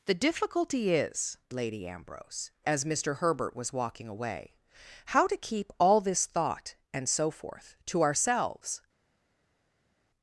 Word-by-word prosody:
The 195 - +3
difficulty 315 - +1
is,' - - -1
Lady 110 -6 -5
Ambrose, 90 -1 -10
as 150 -1 +1
Mister 155 -2 -1
Herbert 165 +2 0
was 125 -1 -5
walking 120 -1 -5
away,' 115 +2 -8 0.5
how 285 +7 +6
to 405 - -1
keep 215 - -6
all 190 +5 +8
this 195 -4 +2
thought, 165 -3 -2 0.2
and 135 -2 -3
so 155 0 +3
forth, - - -15
to 170 -3 +2
ourselves. 155 +12 +1
160 Hz, 130 wpm, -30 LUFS, -, 0.5 s, all